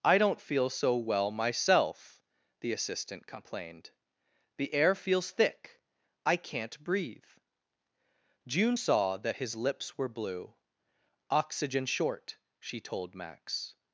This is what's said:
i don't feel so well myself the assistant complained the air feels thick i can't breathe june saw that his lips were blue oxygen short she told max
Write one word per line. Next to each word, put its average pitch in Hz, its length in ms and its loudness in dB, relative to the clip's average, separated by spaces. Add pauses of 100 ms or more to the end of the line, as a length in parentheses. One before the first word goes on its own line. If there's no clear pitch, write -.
i 180 140 6
don't 202 240 2
feel 131 280 2
so 127 260 2
well 107 360 2
myself 113 880 2 (400)
the 117 120 -2
assistant - 540 -8
complained 85 640 -12 (680)
the 143 160 -4
air 160 220 4
feels 185 360 0
thick - 500 -2 (440)
i 175 120 4
can't 135 460 -8
breathe 165 420 -4 (1200)
june 208 300 2
saw 101 420 2
that 113 200 -4
his 113 200 -6
lips 123 420 -4
were 131 120 -4
blue 104 460 -6 (760)
oxygen 135 540 0
short - 520 -4 (220)
she - 220 -10
told 92 340 -6
max - 600 -10 (180)